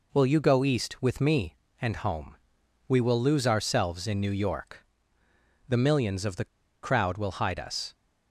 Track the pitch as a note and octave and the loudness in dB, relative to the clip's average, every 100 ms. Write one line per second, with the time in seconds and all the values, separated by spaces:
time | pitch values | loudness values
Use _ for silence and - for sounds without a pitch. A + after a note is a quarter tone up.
0 | _ C#3+ C3 D#3 D3+ C3 C#3 A#2+ - - | _ 0 2 4 4 4 2 0 -2 -2
1 | B2+ - C#3+ D#3 E2+ _ _ _ A#2+ F#2+ | -2 0 0 0 -2 _ _ _ -6 -4
2 | G#2 D#2+ C#2 - _ _ _ _ _ C3 | -4 -6 -10 -20 _ _ _ _ _ 2
3 | A#2+ A#2+ B2+ D3+ B2 A2 - B2+ F2+ E2+ | 4 2 2 2 2 0 0 0 0 -4
4 | G2 G2+ G2+ G2 G2+ D2 - - _ _ | -4 -2 -2 0 -2 -4 -8 -20 _ _
5 | _ _ _ _ _ _ - A#2+ C3+ D3+ | _ _ _ _ _ _ -2 2 4 2
6 | A2 F#2+ G#2 F#2 A#2+ _ _ _ - B2+ | 0 -2 -4 -6 -10 _ _ _ 0 2
7 | F#2 F#2 G2+ - G#2 E2+ - - - _ | 2 -2 -4 -2 -4 -4 -6 -8 -10 _
8 | _ _ _ | _ _ _